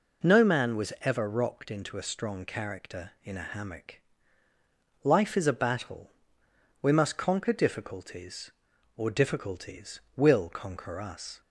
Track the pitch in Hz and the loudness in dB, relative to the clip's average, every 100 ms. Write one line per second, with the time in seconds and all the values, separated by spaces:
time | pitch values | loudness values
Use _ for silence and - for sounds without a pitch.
0 | _ _ 165 214 220 156 120 107 101 - | _ _ 6 8 8 4 2 -2 -4 -2
1 | 135 127 104 110 120 - - 104 95 101 | -2 0 0 0 -2 -4 -10 -10 -8 -8
2 | - - 110 98 92 - 104 95 - 92 | -8 -6 -6 -6 -8 -8 -6 -8 -10 -12
3 | 85 _ - 98 82 104 104 80 - - | -12 _ -12 -10 -8 -8 -8 -12 -16 -20
4 | _ _ _ _ _ _ _ _ _ _ | _ _ _ _ _ _ _ _ _ _
5 | 135 170 208 202 147 123 123 123 - - | 4 4 4 2 0 2 0 0 -6 -16
6 | - _ _ _ _ _ _ _ 139 151 | -18 _ _ _ _ _ _ _ 2 4
7 | 147 - - 190 208 226 143 - - 95 | 2 0 0 0 0 0 0 0 -10 -14
8 | - 90 90 - - _ _ _ _ - | -12 -16 -14 -16 -18 _ _ _ _ -4
9 | 113 104 139 151 101 90 - 92 104 - | -2 2 2 2 -6 -10 -12 -14 -16 -18
10 | _ - 147 120 85 - 98 90 - 87 | _ 6 6 6 2 -8 -8 -8 -8 -8
11 | 101 85 - - _ | -8 -10 -14 -16 _